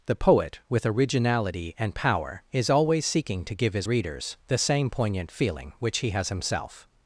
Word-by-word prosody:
The - - +1
poet - - +4
with 115 -2 0
originality 115 - +1
and 110 -4 -3
power - - -1
is 125 -4 0
always 155 +2 +4
seeking 105 - -1
to 110 - -7
give 110 +1 0
his 100 0 -3
readers 115 - -2
the - - +1
same 140 -4 +2
poignant 100 -8 -3
feeling 75 +4 -3
which 115 -2 -1
he 120 - -1
has 95 -1 -1
himself. 95 -2 -4
115 Hz, 180 wpm, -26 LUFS, 95-130 Hz, -, poet